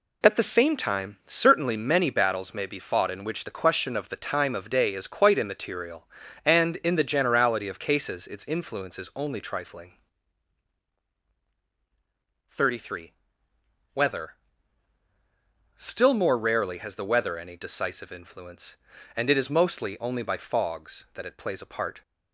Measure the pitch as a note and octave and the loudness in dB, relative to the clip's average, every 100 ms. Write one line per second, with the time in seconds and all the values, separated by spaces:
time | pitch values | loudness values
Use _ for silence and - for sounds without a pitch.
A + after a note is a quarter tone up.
0 | _ _ - - G#3 - C#4+ D4+ - G2 | _ _ 4 6 2 4 4 0 -2 -2
1 | G2 G#2+ - - C4 C4+ C3 A2 A#2 F3 | -4 -12 -14 4 6 6 2 -2 2 2
2 | D#3+ A2+ F#2+ F#2 F#2+ G#2+ G2 F#2+ - A#2 | 2 2 2 0 -6 -8 -8 -8 0 2
3 | F#2 F#2 G#2 G#2+ - - D#3+ - C3+ A2+ | 2 -2 -6 -6 -8 2 2 2 -2 -4
4 | - - - C#3+ C#3 A2 F#2+ B2+ A2+ F#2+ | -6 -10 -4 0 0 -2 -2 0 0 -2
5 | - - G3+ F#3+ G#2+ F#2+ - F2+ E2+ E2 | -10 4 4 4 0 -6 -8 -8 -8 -12
6 | _ - - - - E3 E3 D#3+ E3+ F3 | _ -20 -20 -2 2 4 2 0 0 2
7 | C#3 C#3+ C3 A#2+ A#2+ A2 G2+ F#2 - D3 | 2 2 4 4 4 2 -4 -6 0 0
8 | - F2+ - G2+ - E3 - G#2 F#2 F2+ | -2 -10 -10 -12 -4 -6 -4 -8 -8 -10
9 | F#2 C3+ D3 A2+ - F#2+ F2 F2 F2+ _ | -10 -6 -6 -6 -6 -6 -8 -14 -16 _
10 | _ _ _ _ _ _ _ _ _ _ | _ _ _ _ _ _ _ _ _ _
11 | _ _ _ _ _ _ _ _ _ _ | _ _ _ _ _ _ _ _ _ _
12 | _ _ _ _ _ - C3+ A#2 - F#2 | _ _ _ _ _ 0 0 0 -8 -10
13 | E2 _ _ _ _ _ _ _ _ C3+ | -10 _ _ _ _ _ _ _ _ 0
14 | C#3+ F2+ D#2 - _ _ _ _ _ _ | 0 0 -10 -16 _ _ _ _ _ _
15 | _ _ _ _ _ _ _ _ - - | _ _ _ _ _ _ _ _ -10 4
16 | B3+ A#3 F3 B2 A2+ A2+ F#2+ F2+ G#2+ F#2+ | 4 6 2 2 2 0 0 -6 -10 -8
17 | G2 A#2+ G2 E2+ F2 F2 - - F#2 F#2 | 0 0 0 -8 -10 -12 -12 -6 -6 -6
18 | F#2 F2+ F2+ - F2 F2 - - _ - | -14 -16 -16 -16 -16 -16 -20 -20 _ -20
19 | - - B2 C#3 B2 D3+ F3+ - G#2+ F#2+ | -12 -4 2 2 2 2 2 0 -6 -4
20 | A#2+ B2+ G2+ F#2 - A#2+ F2+ E2 D2+ - | -4 -4 -4 -4 -2 0 0 -4 -12 -18
21 | - - F2 - A2 F#2+ - - F2 - | -16 -12 -12 -8 -8 -8 -10 -6 -6 -8
22 | _ _ _ | _ _ _